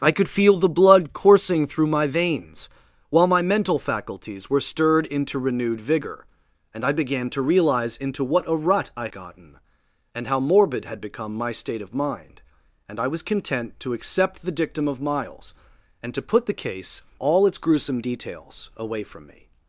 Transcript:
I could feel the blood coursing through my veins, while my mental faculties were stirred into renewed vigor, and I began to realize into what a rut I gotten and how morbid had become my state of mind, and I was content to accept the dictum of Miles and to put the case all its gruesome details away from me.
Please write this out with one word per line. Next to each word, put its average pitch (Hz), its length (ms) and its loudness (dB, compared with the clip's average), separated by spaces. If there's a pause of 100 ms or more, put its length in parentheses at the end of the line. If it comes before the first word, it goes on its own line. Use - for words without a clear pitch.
I 151 80 6
could 190 180 0
feel 202 280 4
the 175 120 2
blood 185 440 6
coursing 185 540 4
through 156 180 0
my 151 220 0
veins, 135 640 -4 (420)
while 170 160 6
my 180 160 2
mental 190 340 2
faculties 104 720 -8
were 135 120 4
stirred 160 440 2
into 143 320 -4
renewed 123 420 -2
vigor, 113 460 -4 (480)
and 110 100 -8
I 131 80 0
began 131 380 -2
to 135 120 -4
realize 135 560 2
into 135 260 -4
what 156 260 0
a 165 60 0
rut 160 420 0
I 117 140 -8
gotten 87 460 -18 (540)
and 120 140 -8
how 131 140 0
morbid 143 460 2
had 110 140 -10
become 107 360 -10
my 120 160 -4
state 113 300 -6
of 98 120 -14
mind, 127 460 -6 (480)
and 104 100 -10
I 120 80 -2
was 151 160 -4
content 135 580 -2
to 127 120 -4
accept 185 500 -2
the 175 100 -6
dictum 147 360 -2
of 131 120 -4
Miles 139 540 -6 (480)
and 123 120 -8
to 135 80 -2
put 233 240 2
the 208 80 -4
case - 480 -6 (160)
all 175 280 2
its 190 120 0
gruesome 143 420 0
details 107 800 -8
away 110 260 -6
from 78 220 -16
me. - 240 -20 (180)